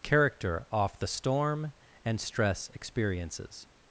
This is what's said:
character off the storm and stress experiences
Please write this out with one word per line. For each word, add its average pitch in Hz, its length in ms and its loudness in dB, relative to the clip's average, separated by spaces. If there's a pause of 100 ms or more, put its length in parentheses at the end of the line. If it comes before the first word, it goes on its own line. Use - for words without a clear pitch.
character 131 680 2
off 104 280 0
the 98 80 -2
storm 147 640 -2 (300)
and 113 160 0
stress - 540 0
experiences - 920 -4 (220)